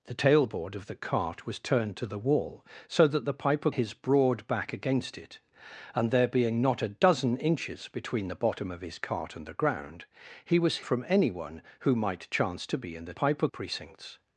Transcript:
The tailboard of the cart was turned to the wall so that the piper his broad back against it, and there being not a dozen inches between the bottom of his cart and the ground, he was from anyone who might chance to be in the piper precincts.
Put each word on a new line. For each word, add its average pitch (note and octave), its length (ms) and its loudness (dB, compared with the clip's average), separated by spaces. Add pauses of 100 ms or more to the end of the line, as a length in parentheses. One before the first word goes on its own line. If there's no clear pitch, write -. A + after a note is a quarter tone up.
The - 100 -10
tailboard G#2+ 600 4
of G2 120 -10
the - 80 -10
cart F2+ 500 -2
was - 140 -8
turned A2 380 0
to A#2 100 -4
the G#2 100 -6
wall G#2 480 0 (220)
so E3 200 6
that C#3 180 0
the C3+ 100 -2
piper D3 340 0
his A2+ 220 -2
broad C3 540 2
back G#2+ 260 -4
against C3 460 -2
it, - 220 -18 (560)
and A#2 160 2
there B2 160 4
being A#2 340 2
not B2+ 220 2
a G#2+ 40 -2
dozen B2+ 500 4
inches D3+ 540 -2
between A2 360 -4
the F2+ 140 -6
bottom G#2 280 0
of F2 120 -8
his E2+ 180 -10
cart E2 360 -6
and D#2+ 120 -10
the F2 60 -12
ground, E2+ 520 -4 (400)
he E3+ 140 2
was E3 260 0
from B2 260 0
anyone F2+ 540 0 (180)
who C3 160 4
might G2+ 340 -2
chance F#2 360 -2
to D3 120 -4
be F2+ 160 -10
in E2 100 -10
the E2+ 100 -10
piper D3 340 0
precincts. - 720 -10 (180)